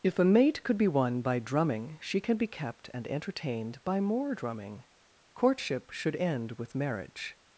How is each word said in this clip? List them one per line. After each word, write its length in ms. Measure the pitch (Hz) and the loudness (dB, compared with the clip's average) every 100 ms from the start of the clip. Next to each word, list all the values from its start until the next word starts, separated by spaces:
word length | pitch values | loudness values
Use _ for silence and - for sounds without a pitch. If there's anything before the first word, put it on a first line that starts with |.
If 140 | 190 185 | 0 4
a 80 | |
mate 380 | 180 214 277 311 | 6 8 6 2
could 140 | - 208 | -2 2
be 100 | 208 | 4
won 340 | 139 123 123 | 4 2 0
by 160 | 123 123 | 0 -2
drumming 600 | 113 139 160 110 117 156 | 0 0 2 0 -6 -12
she 180 | - 196 | -4 -2
can 180 | - 220 | 0 0
be 100 | 226 | 0
kept 420 | - 135 - - | -4 -8 -8 -10
and 140 | 123 110 | -8 -4
entertained 720 | 143 - - 143 117 113 120 | -4 -6 -6 -4 -4 -4 -6
by 160 | - 190 | -2 0
more 340 | 202 233 285 | 0 0 -2
drumming; 500 | 247 120 113 101 104 - _ _ _ _ | -4 -4 -6 -10 -12 -16 _ _ _ _
courtship 560 | - 254 262 - 131 - | 2 4 4 -2 -4 -6
should 240 | - 160 | -4 -4
end 380 | - 180 135 113 | 0 0 0 -4
with 220 | 117 117 | -6 -6
marriage. 640 | 135 143 104 82 - - - _ | -2 -2 -4 -8 -12 -14 -14 _